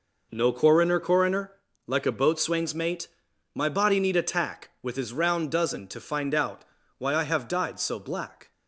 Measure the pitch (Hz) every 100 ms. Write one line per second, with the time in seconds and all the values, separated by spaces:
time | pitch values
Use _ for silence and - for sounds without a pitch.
0 | _ _ _ 113 123 123 156 160 170 175
1 | 175 180 185 196 196 _ _ _ - 135
2 | 135 107 143 165 - 165 165 151 165 175
3 | - _ _ _ _ 131 147 147 208 202
4 | 190 180 175 180 131 85 - _ 123 120
5 | 113 123 170 175 156 165 170 113 98 120
6 | - 147 143 151 123 98 _ _ _ _
7 | 131 151 147 156 120 180 147 - - 113
8 | 98 180 123 - - _